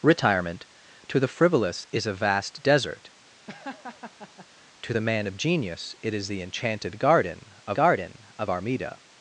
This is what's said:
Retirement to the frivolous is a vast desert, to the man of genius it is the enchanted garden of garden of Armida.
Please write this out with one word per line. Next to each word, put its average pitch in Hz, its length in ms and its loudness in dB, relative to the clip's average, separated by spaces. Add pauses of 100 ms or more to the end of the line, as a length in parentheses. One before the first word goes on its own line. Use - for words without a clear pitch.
Retirement 98 600 4 (440)
to 139 100 0
the 127 80 2
frivolous 131 640 2
is 113 160 -2
a 104 60 -2
vast 101 500 -2
desert, 135 480 2 (1700)
to - 100 -8
the 113 120 0
man 110 260 -2
of 98 100 -8
genius 139 640 -2
it 107 140 -2
is 101 120 -4
the 98 140 -6
enchanted 104 560 -6
garden 117 480 2 (220)
of 107 100 -2
garden 127 460 0 (200)
of 107 100 -4
Armida. 95 540 -4 (200)